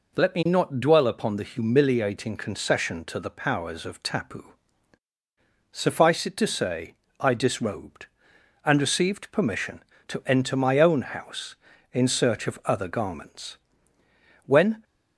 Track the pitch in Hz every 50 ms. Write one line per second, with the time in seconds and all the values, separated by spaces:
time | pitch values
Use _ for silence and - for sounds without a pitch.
0 | _ _ _ - 160 185 - 180 160 170 180 185 160 - 139 123 113 143 160 156
1 | 131 117 104 - - 113 104 101 98 - - 123 113 110 120 139 147 135 127 120
2 | 107 104 104 - - 117 104 - - 110 98 - - - 151 123 - - 90 82
3 | 82 - - 127 - 101 _ - - 147 123 90 85 85 82 82 - 101 92 -
4 | - - - 131 - _ - 71 - - _ _ _ _ _ _ _ _ _ _
5 | _ _ _ _ _ _ _ _ _ _ _ _ _ _ _ - - 151 - -
6 | 165 160 165 - - 185 - - 226 - - - 110 92 85 82 82 - _ _
7 | _ _ _ _ - 135 123 113 131 123 - - 123 104 90 - 78 - _ _
8 | - _ _ _ _ _ _ _ _ _ _ _ _ 156 147 143 143 127 - -
9 | 180 190 202 - - _ - - 185 113 92 - - - - 85 _ _ _ _
10 | _ - - 139 _ - 131 131 131 - 139 135 131 131 135 143 156 175 165 131
11 | 101 - - 85 - - - - - - - _ _ - - _ _ _ - 131
12 | 127 127 - - 147 123 107 - - - - - _ - 127 101 95 87 - 123
13 | 107 95 82 73 - - _ - - - - _ _ _ _ _ _ _ _ _
14 | _ _ _ _ _ _ _ _ _ - 135 147 180 220 220 220 _ _ _ _
15 | _ _ _